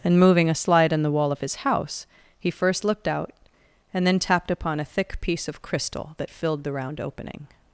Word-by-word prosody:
And 175 -2 +5
moving 180 -3 +7
a 160 - +2
slide 165 +1 +5
in 155 -1 +2
the 150 - +1
wall 150 -1 +1
of 140 - -4
his 135 - -4
house, 275 - -2 0.3
he 175 - -1
first 185 +3 0
looked 215 0 -1
out, - - -3 0.6
and 185 -1 0
then 185 +1 +4
tapped 180 0 +2
upon 165 -3 -2
a - - -3
thick 195 +6 -4
piece 170 -4 -3
of 150 - -9
crystal 155 -1 -5
that - - -7
filled 155 -3 -3
the 145 - -4
round 135 +2 -6
opening. 145 +1 -10
165 Hz, 215 wpm, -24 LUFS, 150-180 Hz, 0.6 s, moving